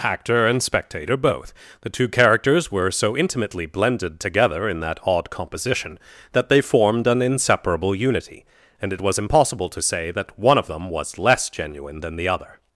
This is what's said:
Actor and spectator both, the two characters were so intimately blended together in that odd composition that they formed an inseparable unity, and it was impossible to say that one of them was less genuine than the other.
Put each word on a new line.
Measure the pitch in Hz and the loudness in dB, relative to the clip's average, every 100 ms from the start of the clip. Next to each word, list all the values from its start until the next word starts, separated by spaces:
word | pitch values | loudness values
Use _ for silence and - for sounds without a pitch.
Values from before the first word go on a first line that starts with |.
Actor | 117 92 - 120 113 | -4 -4 0 2 2
and | 127 | 0
spectator | - 104 - 85 76 135 | 0 -2 -4 -10 -4 0
both, | 135 71 - - - - | 0 -2 -10 -20 -20 -14
the | 113 | -12
two | - 123 | -4 -2
characters | 120 120 110 135 160 - | 4 6 6 4 2 2
were | 98 95 | 0 0
so | - 107 | 0 -2
intimately | 131 180 123 104 92 | 0 -2 -2 -4 -6
blended | 80 90 113 120 92 80 | -6 0 0 0 -6 -6
together | 98 92 117 78 107 | -2 2 2 2 -4
in | 82 | -4
that | 80 82 | -4 -2
odd | - 87 - | 0 0 -2
composition | - 85 87 120 - - 95 - - - | -10 -8 -6 -4 -4 -6 -16 -20 -20 -2
that | 127 - | -2 4
they | 143 | 4
formed | - 123 104 117 120 | 6 4 4 4 2
an | 120 | 2
inseparable | 127 135 - 101 - 85 92 | 0 0 2 2 2 0 0
unity, | 98 131 104 - - _ _ _ _ | 0 0 -2 -6 -20 _ _ _ _
and | 98 | -6
it | 92 | -2
was | 98 95 | -2 -2
impossible | 104 151 135 101 90 | 2 2 2 -2 -6
to | - | -4
say | - 90 82 | -4 -4 -4
that | 98 92 - | -6 -8 0
one | 113 139 | 4 4
of | - | 2
them | 78 92 | -10 -6
was | 82 73 - | -6 -6 -2
less | 104 123 - | 2 2 0
genuine | - 78 73 71 78 | -6 -8 -10 -14 -10
than | 80 | -8
the | 80 90 | -4 -2
other. | 90 - - _ | -2 -6 -20 _